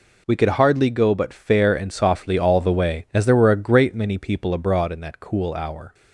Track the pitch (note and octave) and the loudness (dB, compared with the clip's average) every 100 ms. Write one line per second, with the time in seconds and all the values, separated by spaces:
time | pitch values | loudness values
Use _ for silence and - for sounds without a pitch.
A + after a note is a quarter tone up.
0 | _ _ - A#2 G#2+ G2 C#3 C#3 C3 A#2+ | _ _ -4 0 0 2 2 2 0 2
1 | A2 G2 F#2 - - G#2+ G#2 F#2 F#2+ - | 0 0 -4 -8 0 2 2 0 -4 -2
2 | G2 F2+ - F#2 F2+ F#2 F#2 F2+ F2 D#2+ | 0 0 -2 0 2 2 2 0 -2 -4
3 | - G#2+ G#2+ B2+ A2 G#2 G#2 B2 C3+ A2+ | -4 -2 2 4 4 2 2 2 2 -2
4 | G#2 F#2+ - G2 F#2 F2 F#2 F#2 E2+ E2 | -4 -4 -4 -4 -2 -4 0 0 -2 -6
5 | D#2+ - - G#2 F2 D#2+ D#2 - E2+ _ | -12 -16 -6 -4 -4 -6 -8 -10 -18 _
6 | _ | _